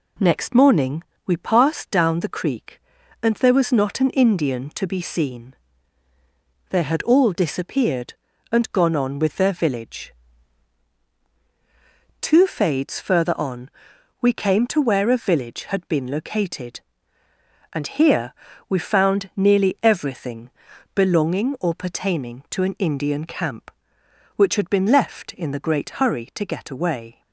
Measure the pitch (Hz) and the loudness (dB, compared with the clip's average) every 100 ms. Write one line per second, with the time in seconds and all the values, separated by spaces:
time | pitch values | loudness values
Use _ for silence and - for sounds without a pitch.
0 | _ - 185 - - 240 277 185 131 156 | _ 0 0 0 2 6 6 6 0 -4
1 | - _ - 175 - 226 277 - - 185 | -10 _ -4 -4 2 4 4 0 -4 0
2 | 165 165 170 - 156 120 - - _ _ | 2 0 -4 -4 -4 -4 -12 -20 _ _
3 | _ _ 226 214 254 254 254 233 202 - | _ _ -2 2 4 4 2 2 0 0
4 | 262 - 233 190 143 127 139 - 180 185 | 0 4 4 4 0 -2 -6 -8 -6 -4
5 | - - 143 123 117 - _ _ _ _ | -4 -4 -4 -6 -16 -20 _ _ _ _
6 | _ _ _ _ _ _ _ 185 143 160 | _ _ _ _ _ _ _ -2 0 -2
7 | - 269 247 170 170 - 180 277 220 127 | 2 4 4 0 -2 -2 -4 -2 0 -2
8 | 123 - _ _ _ 233 233 196 165 160 | -6 -16 _ _ _ -2 0 2 2 2
9 | 131 139 156 - 190 180 160 120 113 - | -2 -2 -2 0 0 0 -2 -2 -8 -14
10 | - _ _ _ _ _ _ _ _ _ | -16 _ _ _ _ _ _ _ _ _
11 | _ _ _ _ _ _ _ _ _ _ | _ _ _ _ _ _ _ _ _ _
12 | _ _ - 320 370 - 185 135 135 - | _ _ 2 4 4 2 0 0 -4 -10
13 | - 180 170 - 143 123 127 _ - _ | 0 0 2 -2 -4 -8 -14 _ -20 _
14 | _ _ 240 - 202 196 240 311 262 196 | _ _ 0 0 0 2 2 0 0 0
15 | 208 247 - 160 117 - - 185 _ 147 | 0 0 0 0 -2 -12 -6 -8 _ -4
16 | 127 147 - 214 196 - 120 - _ _ | -2 -6 -4 -4 -4 -6 -12 -14 _ _
17 | _ _ _ _ _ _ _ 156 147 - | _ _ _ _ _ _ _ -8 -6 2
18 | 320 143 120 _ - - _ 185 - 196 | 2 2 -2 _ -20 -20 _ -4 0 2
19 | 196 196 190 - 196 202 190 - 226 196 | 2 0 -4 0 2 4 2 2 0 2
20 | 143 135 127 113 120 _ - - _ - | -4 -8 -10 -10 -14 _ -20 -20 _ 0
21 | 190 170 156 185 247 285 175 165 180 - | 2 2 2 0 -2 -2 -4 -4 -8 -6
22 | 202 170 123 120 - - 185 180 170 139 | -4 -4 -6 -12 -10 -4 -4 -2 -2 -2
23 | 147 147 165 - 160 117 - _ _ _ | -2 -4 -6 -6 -6 -6 -18 _ _ _
24 | _ _ _ - 196 - 180 190 196 269 | _ _ _ 0 2 2 0 0 4 2
25 | 196 - - - 156 139 160 151 - - | 2 -8 -18 -8 -6 -4 -2 -2 -4 -4
26 | 262 135 117 - 202 131 - 131 175 127 | -2 -2 -8 -10 -8 -8 -10 -6 -4 -4
27 | 117 _ _ | -10 _ _